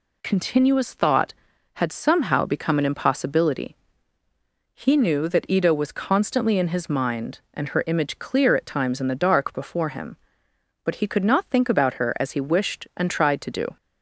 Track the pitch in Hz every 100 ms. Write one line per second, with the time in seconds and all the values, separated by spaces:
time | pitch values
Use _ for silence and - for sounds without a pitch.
0 | _ _ - 190 - 254 262 269 247 -
1 | 156 131 - - _ _ _ - 160 -
2 | - 349 190 135 - 151 - 147 143 143
3 | 139 131 143 151 170 131 - - _ _
4 | _ _ _ _ _ _ _ _ - 302
5 | 208 143 165 180 - 190 175 151 147 -
6 | - 196 208 247 214 196 175 180 - 143
7 | 127 117 113 - _ - 143 156 - 165
8 | 147 - - 269 269 151 - 143 127 127
9 | 131 131 180 160 - - - 170 156 -
10 | 78 - _ _ _ _ _ _ - -
11 | 208 202 196 277 - 247 247 170 131 -
12 | 120 - 135 143 139 170 208 - - -
13 | 180 - 147 143 - 107 - - _ _